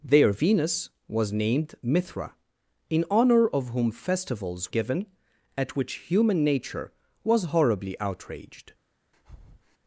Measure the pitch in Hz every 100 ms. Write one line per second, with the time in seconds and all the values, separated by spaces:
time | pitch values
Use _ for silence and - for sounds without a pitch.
0 | 123 147 117 104 165 208 156 - - _
1 | - 110 104 107 107 131 156 - 117 165
2 | 175 - 80 _ _ _ _ _ _ 160
3 | 170 214 247 233 233 139 127 120 117 110
4 | - 185 - 110 92 90 - 113 107 147
5 | 214 _ _ _ _ - 131 139 127 -
6 | - 185 226 185 147 139 - 80 - _
7 | _ _ 214 226 175 165 135 101 95 92
8 | 101 92 - 76 - - - - _ _
9 | _ _ _ - - - _ _